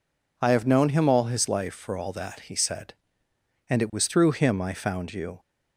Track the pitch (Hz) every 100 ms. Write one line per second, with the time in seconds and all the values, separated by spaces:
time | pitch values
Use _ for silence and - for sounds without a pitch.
0 | _ _ _ _ 123 120 123 131 147 147
1 | 151 127 117 120 - 101 92 - - 92
2 | 90 90 95 - - 92 - - - _
3 | _ _ _ _ _ _ _ 120 110 107
4 | - 175 165 - 143 98 92 95 107 92
5 | 87 104 85 92 _ _ _